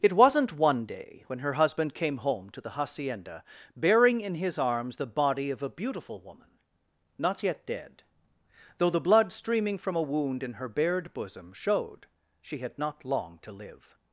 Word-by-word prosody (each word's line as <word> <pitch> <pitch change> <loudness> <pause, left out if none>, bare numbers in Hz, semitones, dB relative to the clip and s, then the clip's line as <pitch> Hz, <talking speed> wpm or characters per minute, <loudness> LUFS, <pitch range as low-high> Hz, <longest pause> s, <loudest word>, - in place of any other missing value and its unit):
It 205 -2 +6
wasn't 260 - +7
one 145 -7 +3
day - - -13
when 130 -1 -7
her 145 +2 -2
husband 155 0 +2
came 150 -6 -2
home 120 -9 -3
to - - -11
the - - -10
hacienda 135 - -3 0.3
bearing 230 +7 +6
in 200 -4 -5
his 175 0 -1
arms 120 -1 -1
the 140 - -5
body 140 +3 0
of 135 - -6
a 140 - -3
beautiful 230 - -7
woman! - - -20 0.7
Not - - -1
yet - - -2
dead; - - -9 0.7
though 175 0 +3
the 170 -1 0
blood 220 +4 +5
streaming 215 -3 0
from 190 -2 -4
a - - +2
wound 140 -3 -2
in 125 -2 -6
her 130 +1 -8
bared 170 +8 -1
bosom 95 -2 -9
showed - - -2 0.3
she 140 - -8
had 125 +2 -9
not 150 0 -4
long 90 -12 -4
to 110 - -13
live. 100 +1 -16
145 Hz, 185 wpm, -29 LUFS, 130-180 Hz, 0.7 s, wasn't